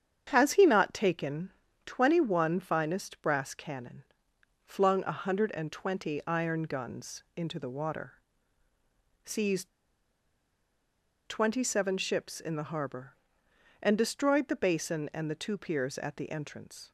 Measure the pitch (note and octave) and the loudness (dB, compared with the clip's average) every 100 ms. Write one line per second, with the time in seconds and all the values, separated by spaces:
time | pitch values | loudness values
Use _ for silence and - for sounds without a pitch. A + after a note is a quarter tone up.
0 | _ _ - C4+ C#4+ - F#4+ G#3 - - | _ _ 2 6 6 8 8 8 4 2
1 | F#3+ E3 C#3+ D3 F#3 _ _ _ - - | 0 0 -4 -6 -8 _ _ _ -14 2
2 | B3+ F4 B3+ F3 D#3+ F3+ - D#3+ D#3 F#3+ | 4 4 4 2 2 0 0 -2 0 -4
3 | - - E3 C#3+ C#3 - - C3+ B2 C3+ | -8 -6 -2 -2 -4 -12 -10 -10 -10 -16
4 | - _ _ _ _ _ _ - F#3+ F#3+ | -20 _ _ _ _ _ _ 2 4 4
5 | - D#3 G3 F#3+ G#3+ - D#3 - G3 F#3+ | -2 -4 -2 0 -2 -2 -8 -6 -4 -4
6 | E3 C#3+ - E3 E3 D#3+ D#3+ C#3 A#2+ B2 | -4 -6 -2 -2 0 -2 -4 -6 -6 -10
7 | - - _ - E3 D#3+ B2+ C3+ D#3 D3 | -14 -16 _ -8 -6 -6 -8 -6 -6 -6
8 | - _ _ _ _ _ _ _ _ _ | -10 _ _ _ _ _ _ _ _ _
9 | _ _ - - G#3 F#3 - _ _ _ | _ _ -8 -2 0 0 -4 _ _ _
10 | _ _ _ _ _ _ _ _ _ _ | _ _ _ _ _ _ _ _ _ _
11 | _ _ _ - A3 B3 B3 G#3 F#3+ F#3+ | _ _ _ 0 0 2 -2 0 0 -2
12 | - F#3 - - - D#3 D3+ D#3 C3+ B2+ | 0 -2 -4 -10 -6 -6 -4 -6 -6 -8
13 | C3 _ _ _ _ _ _ _ G#3 G#3+ | -14 _ _ _ _ _ _ _ 0 2
14 | A3+ - C#4+ C#4+ C#4 D4+ F#3+ D#3+ - D#3+ | 0 2 4 4 2 0 2 0 -2 -4
15 | D3 D3 D#3 D3+ - G3+ - D3+ C3 - | -4 -4 -4 -4 -6 -6 -2 -2 -2 -4
16 | C#3+ - D3 D#3 D3 G#2+ G#2 - - | -8 -6 -8 -6 -8 -12 -16 -20 -20